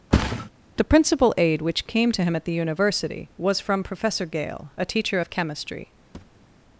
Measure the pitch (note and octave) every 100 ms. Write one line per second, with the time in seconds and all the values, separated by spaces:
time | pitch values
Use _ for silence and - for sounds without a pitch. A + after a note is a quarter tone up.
0 | _ - - - - _ _ - G#3+ D4+
1 | D4+ D4+ A#3 - E3+ D#3 D#3+ - - A3+
2 | A#3+ G#3+ F3 E3 - E3 E3 D#3+ G3+ F#3+
3 | D#3 - - - F3 F#3+ - G3 F#3 F#3
4 | A3 - E3+ D#3 D3 - C#3+ - F#3 A3
5 | - F#3 E3+ - D#3+ D3+ - - - _
6 | _ - - _ - _ _